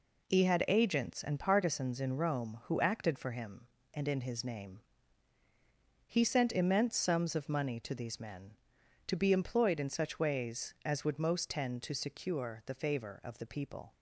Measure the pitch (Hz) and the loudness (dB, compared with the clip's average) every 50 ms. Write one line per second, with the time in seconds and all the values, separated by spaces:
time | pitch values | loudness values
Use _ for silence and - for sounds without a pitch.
0 | _ _ _ _ _ _ 190 185 185 185 180 170 - - 185 220 233 196 - 139 | _ _ _ _ _ _ 4 4 6 6 4 2 4 4 4 4 4 4 2 -2
1 | 117 - - - - - 147 143 - - 196 202 190 165 - - 131 127 123 127 | -2 -4 -8 -8 -4 -4 -4 -2 2 4 4 4 4 2 0 0 -2 -4 -2 -2
2 | 135 131 131 139 165 165 147 123 117 110 107 110 - - 165 - - 180 220 - | -2 -2 0 0 0 0 0 -2 -4 -6 -8 -12 -4 -2 0 2 2 2 0 2
3 | - 170 143 - - 131 117 123 113 101 98 - - _ _ _ _ _ - 147 | 0 -2 -2 0 -6 -6 -6 -4 -8 -10 -12 -16 -20 _ _ _ _ _ -6 -4
4 | 143 143 143 135 123 131 120 117 - 127 117 104 101 98 95 110 _ _ _ _ | -2 0 0 -2 -2 -4 -6 -4 -4 -6 -6 -6 -8 -10 -14 -18 _ _ _ _
5 | _ _ _ _ _ _ _ _ _ _ _ _ _ _ _ _ _ _ _ _ | _ _ _ _ _ _ _ _ _ _ _ _ _ _ _ _ _ _ _ _
6 | _ _ - 233 233 - - 254 247 233 - 185 180 180 190 202 240 226 - - | _ _ 2 2 2 4 4 4 4 4 2 2 2 4 4 4 2 2 0 -2
7 | - - 170 170 170 160 - 160 139 - 147 143 139 135 120 113 - - 135 120 | 2 2 2 2 2 0 -2 -4 -2 0 -2 -2 0 -2 -4 -6 -6 -6 -6 -4
8 | 120 113 - - 117 107 98 90 95 98 107 _ _ _ _ _ _ _ _ _ | -4 -6 -6 -8 -10 -12 -10 -12 -14 -16 -20 _ _ _ _ _ _ _ _ _
9 | _ - 190 160 196 196 190 185 175 - - 233 240 202 170 147 143 135 - - | _ -6 -2 0 4 4 4 4 2 2 2 4 4 4 2 0 -2 -4 -2 -2
10 | 156 - - - 165 151 143 131 120 117 113 - - - - _ - 151 147 139 | -2 -4 0 0 0 0 2 0 -2 -4 -6 -8 -10 -10 -12 _ -2 -2 -2 0
11 | - 151 143 - 160 165 175 175 - _ - 156 135 123 123 123 - - 143 - | 0 -2 0 2 0 0 0 0 -2 _ -4 -4 -2 -2 -4 -4 -4 -6 -6 -4
12 | - 139 _ - - 185 175 143 123 117 110 110 _ - 135 _ - 151 147 135 | -4 -8 _ -6 -4 -2 -2 -2 -2 -4 -6 -8 _ -8 -6 _ -2 0 0 -2
13 | 117 104 98 - - 123 117 - 120 - - 147 143 - - - - - _ _ | -2 -6 -12 -10 -10 -12 -8 -8 -10 -6 -6 -6 -6 -6 -8 -12 -12 -12 _ _